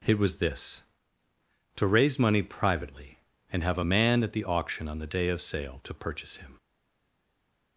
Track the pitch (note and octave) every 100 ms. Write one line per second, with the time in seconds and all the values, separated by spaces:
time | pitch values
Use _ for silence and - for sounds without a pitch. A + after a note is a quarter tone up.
0 | - G#2+ G2+ - E2+ C#2 - - _ _
1 | _ _ _ _ _ _ _ - G2+ A2
2 | C#3+ C3 A2+ G#2 F2+ - G2+ E2 - -
3 | C#2 - _ _ _ F#2 F2 F2+ F2 G2
4 | A#2 A#2+ G#2+ A2 F#2 E2+ E2 - D#2 D#2
5 | D#2 F#2 F2+ F2 - D2+ C#2 C2+ - -
6 | E2 D#2+ - - C#2 C2+ _ _ _ _
7 | _ _ _ _ _ _ _